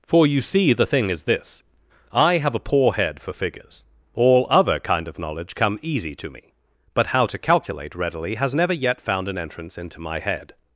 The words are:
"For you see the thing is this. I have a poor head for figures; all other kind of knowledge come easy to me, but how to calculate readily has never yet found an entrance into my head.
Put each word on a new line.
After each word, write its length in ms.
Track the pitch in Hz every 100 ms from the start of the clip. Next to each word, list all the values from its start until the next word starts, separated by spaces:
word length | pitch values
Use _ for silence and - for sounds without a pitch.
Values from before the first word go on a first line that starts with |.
"For 240 | - 165 147
you 140 | 143
see 320 | - 190 180
the 120 | 117
thing 240 | 110 139 101
is 140 | 87
this. 400 | - 110 - - _ _ _ _ _
I 280 | 117 160 175
have 160 | 143
a 40 | 117
poor 340 | - 139 127
head 260 | 101 85 76
for 120 | -
figures; 500 | - 90 - - - _ _ _
all 340 | - 123 127 135
other 300 | 156 139 76
kind 280 | - 85 80
of 120 | 80
knowledge 360 | 80 80 82
come 240 | - 107 104
easy 340 | 160 139 82
to 140 | 71 78
me, 240 | 62 _ _ _ _ _
but 140 | - 113
how 180 | 131 117
to 100 | 101
calculate 580 | - 170 - 76 73
readily 400 | 87 87 80 85
has 180 | 110 131
never 200 | 139 175
yet 260 | 170 123 127
found 280 | - 95 95
an 100 | 90
entrance 400 | 80 - 82 -
into 220 | 85 -
my 200 | 82 80
head. 340 | 101 87 - - _